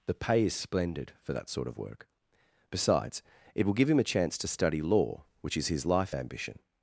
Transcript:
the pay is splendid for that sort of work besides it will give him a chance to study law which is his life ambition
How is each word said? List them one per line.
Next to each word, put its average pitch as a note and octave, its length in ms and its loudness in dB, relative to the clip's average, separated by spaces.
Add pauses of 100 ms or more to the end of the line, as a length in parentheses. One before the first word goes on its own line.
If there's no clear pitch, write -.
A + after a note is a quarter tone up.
the - 60 -2
pay A#2 300 2
is F#2 100 2
splendid F2 680 -4
for - 120 -6
that - 160 -6
sort B1+ 180 -4
of A1+ 100 -8
work G#1+ 300 -10 (640)
besides D2+ 520 0 (320)
it G#2 120 2
will G2+ 80 2
give C3 160 4
him D3+ 100 6
a A#2 40 4
chance F2+ 360 0
to - 80 -6
study D#2 340 0
law E2 440 2 (160)
which - 160 -4
is D2+ 100 -2
his D2+ 180 -2
life F2+ 300 0
ambition - 460 -8 (240)